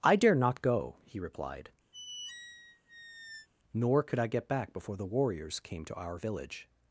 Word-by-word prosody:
I 200 - +10
dare 220 +1 +9
not 125 -4 +3
go," 120 -2 +2
he - - -10
replied." - - -8 2.0
Nor 125 +6 +5
could 125 - -2
I 115 - +3
get 115 +1 -2
back 135 -3 -1
before 105 -2 -7
the 100 - -5
warriors 100 - 0
came 80 - -10
to - - -9
our 85 -1 -7
village." 105 - -7
120 Hz, 155 wpm, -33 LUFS, 100-135 Hz, 2.0 s, I